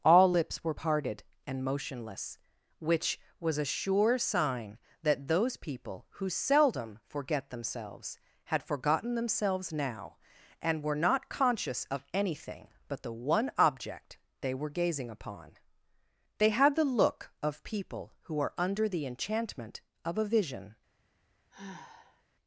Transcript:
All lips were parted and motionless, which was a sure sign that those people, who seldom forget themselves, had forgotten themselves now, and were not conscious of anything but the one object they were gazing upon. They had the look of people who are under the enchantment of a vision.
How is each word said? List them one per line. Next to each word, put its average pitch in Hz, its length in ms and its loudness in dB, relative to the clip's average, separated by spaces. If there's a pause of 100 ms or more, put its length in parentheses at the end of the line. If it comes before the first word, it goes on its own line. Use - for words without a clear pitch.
All 180 280 10
lips - 340 0
were 156 120 -2
parted 147 520 -2 (220)
and 131 180 -4
motionless, 127 720 -4 (420)
which 160 400 0 (200)
was 160 180 0
a 151 60 0
sure 208 540 2
sign 127 600 -2 (240)
that 139 260 2
those 196 280 2
people, 110 540 -8
who - 180 -4
seldom 147 760 2
forget 143 480 -4
themselves, 107 680 -8 (260)
had 156 180 -2
forgotten 156 520 0
themselves 208 580 -2
now, 117 460 -4 (420)
and 160 220 -2
were 147 140 0
not 185 340 0
conscious 240 560 0
of - 260 -6
anything 156 560 -4 (200)
but 135 140 -6
the 117 100 -6
one 151 460 0
object 131 600 0 (240)
they 131 120 0
were 143 160 -4
gazing 147 400 -2
upon. 92 440 -12 (840)
They 214 100 4
had 262 260 4
the 320 100 2
look 233 460 2 (120)
of 151 200 -4
people 123 500 -6 (100)
who 151 180 -2
are 139 180 0
under 196 300 0
the 165 180 -2
enchantment 131 760 -6 (240)
of 175 140 -2
a 220 60 0
vision. 135 520 -2 (1700)